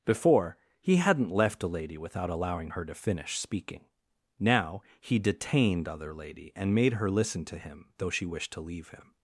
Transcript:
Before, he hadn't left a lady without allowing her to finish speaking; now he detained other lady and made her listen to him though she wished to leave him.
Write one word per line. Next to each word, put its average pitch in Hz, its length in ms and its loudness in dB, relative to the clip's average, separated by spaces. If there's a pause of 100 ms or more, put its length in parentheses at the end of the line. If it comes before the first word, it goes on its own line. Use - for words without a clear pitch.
Before, 117 520 4 (240)
he 185 160 4
hadn't 170 320 2
left 101 340 2
a 95 40 -2
lady 80 300 -6
without 87 320 -4
allowing 85 420 -2
her 87 140 -6
to 78 100 -10
finish - 420 -2
speaking; - 480 -8 (540)
now 98 420 2 (180)
he 120 200 0
detained 101 680 2
other 78 260 -8
lady 78 420 -14
and 98 180 0
made 120 200 4
her 104 180 0
listen 98 340 0
to 82 120 -12
him 76 400 -16
though 92 120 -4
she 92 160 -4
wished 82 280 -8
to 85 80 -10
leave 82 280 -10
him. - 340 -20